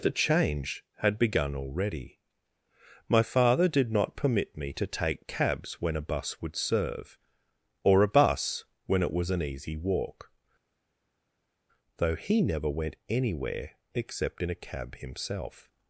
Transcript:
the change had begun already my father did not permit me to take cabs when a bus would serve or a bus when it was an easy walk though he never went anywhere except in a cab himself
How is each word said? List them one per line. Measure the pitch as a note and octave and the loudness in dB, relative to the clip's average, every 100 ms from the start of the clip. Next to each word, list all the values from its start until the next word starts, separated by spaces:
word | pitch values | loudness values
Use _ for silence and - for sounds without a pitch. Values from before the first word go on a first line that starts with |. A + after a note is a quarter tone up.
the | - | 0
change | - - D#3+ A2+ D2 C2+ - _ _ | 0 2 2 2 0 -4 -10 _ _
had | G#2+ G#2+ | -2 2
begun | A#2 G2 C#2+ C#2 | 2 2 0 -4
already | C2+ D2 G2+ D2 B1 _ _ _ _ _ _ _ - - _ | -4 -4 -4 -4 -10 _ _ _ _ _ _ _ -20 -20 _
my | A2+ | 2
father | A2+ B2+ B2 C#3 F3 | 4 4 4 4 4
did | D3 A#2+ | 2 2
not | G#2+ G2+ | 2 0
permit | - C#3 A2+ - - | 0 2 2 0 -6
me | C#2+ | -6
to | - G2 | -4 -4
take | - E2 - - | 0 -2 -2 -8
cabs | - C3 C#2 - - | -2 0 0 -6 -4
when | E2+ D#2 | -2 -2
a | |
bus | D2+ D2 - - | -2 -4 -4 -8
would | D#2+ | -8
serve | - - A2 D#2 - - - _ _ _ _ _ _ | -6 -2 0 0 -6 -12 -20 _ _ _ _ _ _
or | G2 F#2+ | 6 8
a | G#2 | 8
bus | C#3+ A#2 C#2+ - - - _ - | 6 4 2 -4 -8 -12 _ -2
when | F#2+ | 0
it | F2+ | 2
was | F2 F2 | 0 -2
an | F2+ | -2
easy | D2+ C#2 - D#2 | -2 -6 -8 -6
walk | F2+ F2+ B1+ _ - _ _ _ _ _ _ _ _ _ _ _ _ _ _ _ _ - | -2 -2 -2 _ -20 _ _ _ _ _ _ _ _ _ _ _ _ _ _ _ _ -2
though | E2 | -2
he | E2 - A3+ | -2 0 2
never | D3 D#2 D2+ | 2 0 -2
went | D2 D#2 - - | -2 -4 -8 -4
anywhere | A#2+ B2+ D#2 B1 G1+ B1+ _ _ | -2 -2 -2 -4 -6 -8 _ _
except | A#2+ A#2 - D2 _ | -8 -8 -4 -6 _
in | F2 | -6
a | F2 | -6
cab | - C#2 B1 - | -8 -8 -10 -10
himself | C2 - - G2 A#1 - _ _ | -12 -10 -8 -8 -8 -12 _ _